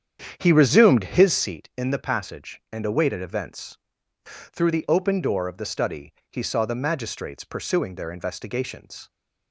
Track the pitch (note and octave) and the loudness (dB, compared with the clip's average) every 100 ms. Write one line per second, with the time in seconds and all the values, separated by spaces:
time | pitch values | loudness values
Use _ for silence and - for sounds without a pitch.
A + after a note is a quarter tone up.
0 | _ _ - - F3 D#3 C3 D#3+ A3 B2 | _ _ -18 0 6 6 8 8 8 6
1 | F#2 - F#3+ - - D#2+ - - B2+ C3+ | 2 4 4 4 -6 -8 -12 -6 -4 -4
2 | - A2+ - D2+ - - _ A2 G#2+ A#2 | -2 -4 -4 -14 -14 -20 _ -6 -2 0
3 | D#3 G2 F#2 G2+ A2 - - - _ _ | 0 -2 -4 -6 -6 -14 -18 -20 _ _
4 | _ _ - - - - E3+ D#3+ - F3 | _ _ -20 -20 -18 -2 0 0 2 2
5 | F3+ G3 C3+ G2 F2+ F2+ G#2+ - A2+ D#2 | 2 0 0 0 -2 -6 -8 -4 -4 -4
6 | C#2+ _ _ - A#2 B2 A2 A#2+ C#3+ D#3 | -12 _ _ -8 -4 -2 -2 -2 -2 -4
7 | A2+ - E2 - - A2 - F3+ G#2 F#2 | -6 -8 -10 -10 -12 -10 -2 -2 -2 -6
8 | E2 F2 F#2 - A2 B2 B2+ - - - | -8 -6 -8 -8 -6 -6 -6 -10 -16 -20
9 | - _ _ _ _ | -20 _ _ _ _